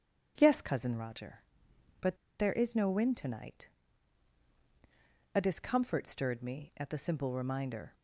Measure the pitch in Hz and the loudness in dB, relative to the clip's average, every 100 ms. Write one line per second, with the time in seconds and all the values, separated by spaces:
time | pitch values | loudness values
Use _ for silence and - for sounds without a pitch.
0 | _ _ _ - 302 - - 127 123 113 | _ _ _ 6 6 6 0 -2 0 -2
1 | 113 113 98 - _ _ _ - - _ | -6 -8 -14 -16 _ _ _ -20 -20 _
2 | 185 - _ - 208 - 233 226 196 190 | -4 -4 _ -2 0 2 0 2 2 2
3 | 240 247 131 110 110 _ - _ _ _ | 0 0 -4 -6 -10 _ -20 _ _ _
4 | _ _ _ _ _ _ _ _ - _ | _ _ _ _ _ _ _ _ -20 _
5 | _ _ _ 202 190 - - 254 247 143 | _ _ _ 0 0 -2 0 0 2 -2
6 | - - 131 120 123 139 147 - - - | -2 -2 -2 -2 -6 -8 -12 -10 -6 -4
7 | - 156 139 127 127 135 135 113 78 _ | -2 0 -2 -2 -2 -2 -4 -6 -10 _